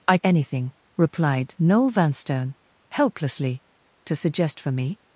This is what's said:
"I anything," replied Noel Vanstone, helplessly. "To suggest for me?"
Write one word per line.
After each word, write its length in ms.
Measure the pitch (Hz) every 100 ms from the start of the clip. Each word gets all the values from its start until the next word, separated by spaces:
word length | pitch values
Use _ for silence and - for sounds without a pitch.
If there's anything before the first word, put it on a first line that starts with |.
| -
"I 100 | 185
anything," 480 | 190 170 139 131 127 _ _ -
replied 580 | 160 - 151 131 131 -
Noel 320 | 165 208 262
Vanstone, 640 | 220 160 139 - 135 127 - _ _ _
helplessly. 720 | - 277 - 139 - 135 127 _ _ _ _ -
"To 100 | 156
suggest 440 | 165 147 160 -
for 120 | 147
me?" 260 | 127 131 196 _